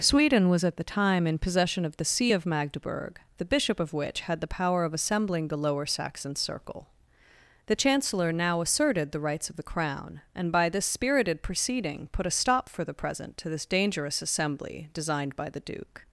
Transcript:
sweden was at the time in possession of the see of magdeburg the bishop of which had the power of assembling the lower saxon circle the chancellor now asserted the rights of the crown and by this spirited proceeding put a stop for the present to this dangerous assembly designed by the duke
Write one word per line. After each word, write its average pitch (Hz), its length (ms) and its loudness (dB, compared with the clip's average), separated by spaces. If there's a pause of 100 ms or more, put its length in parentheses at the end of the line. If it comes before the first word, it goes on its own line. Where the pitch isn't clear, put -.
sweden 277 480 6
was 175 140 4
at 175 140 2
the 170 60 -6
time 190 440 2
in 160 100 2
possession 180 480 2
of 151 120 -6
the 160 80 -4
see 240 280 2
of 180 140 2
magdeburg 147 720 -4 (180)
the 175 60 -6
bishop 247 380 2
of 156 100 -2
which 147 300 -2
had 165 180 -2
the 156 80 -4
power 180 380 0
of 160 80 -4
assembling 175 560 0
the 151 80 -2
lower 147 280 0
saxon 139 520 -6
circle - 500 -8 (760)
the 214 100 2
chancellor 220 560 2
now 170 300 0
asserted 170 500 2
the 160 80 -4
rights 151 300 -4
of - 80 -12
the - 60 -8
crown 147 580 -4 (120)
and 175 200 -2
by 170 160 4
this 185 160 0
spirited 247 560 0
proceeding 190 720 -4
put 180 120 -2
a 170 60 0
stop - 380 2
for 165 160 -6
the 147 80 -10
present - 440 -6
to 165 120 -8
this 156 160 -6
dangerous 185 560 0
assembly 151 720 -4
designed 147 420 -2
by 151 140 -6
the - 100 -10
duke - 540 -12